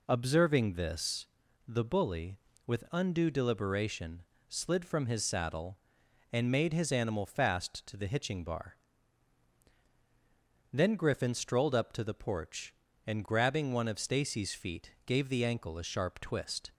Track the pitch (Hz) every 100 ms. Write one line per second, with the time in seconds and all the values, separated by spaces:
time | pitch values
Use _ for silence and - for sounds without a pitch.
0 | - 123 127 156 170 143 110 87 82 78
1 | - - - _ _ _ - 117 117 185
2 | 143 82 85 98 _ _ - 117 - 170
3 | 185 170 165 139 120 113 101 98 107 -
4 | 82 85 - _ _ - - 180 175 160
5 | 123 113 - 98 82 80 87 98 _ _
6 | _ _ _ 120 120 135 165 160 156 127
7 | 113 107 98 - 123 92 - - - 98
8 | 101 143 - 95 85 82 - - _ _
9 | _ _ _ _ _ _ _ _ _ _
10 | _ _ _ _ _ _ _ 127 190 208
11 | 156 131 123 120 - 123 147 123 110 -
12 | 107 104 - 90 78 - - _ _ _
13 | - 107 98 110 123 151 143 120 113 101
14 | - 131 135 113 95 - 98 82 - -
15 | - 127 135 131 117 117 - 80 85 -
16 | 92 - - 82 - - -